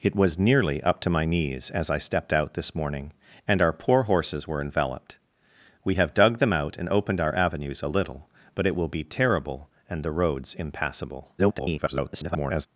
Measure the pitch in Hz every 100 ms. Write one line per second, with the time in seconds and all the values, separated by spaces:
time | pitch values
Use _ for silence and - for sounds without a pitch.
0 | 101 98 95 80 101 135 87 71 - -
1 | 92 82 80 85 73 65 - - 78 78
2 | - 90 - 78 73 - - 82 76 71
3 | 73 - _ - - 98 85 82 - 127
4 | 110 90 78 76 73 76 73 78 67 65
5 | - - _ _ _ _ - _ 98 95
6 | 82 - 107 117 127 85 73 - 87 104
7 | 101 92 78 87 90 82 71 67 71 90
8 | 78 67 - _ - - 92 87 80 80
9 | 76 - 127 90 71 69 76 _ _ 85
10 | 76 78 87 67 65 - 78 - 71 -
11 | 67 69 - - 101 - 87 76 76 69
12 | 69 - 78 80 71 78 -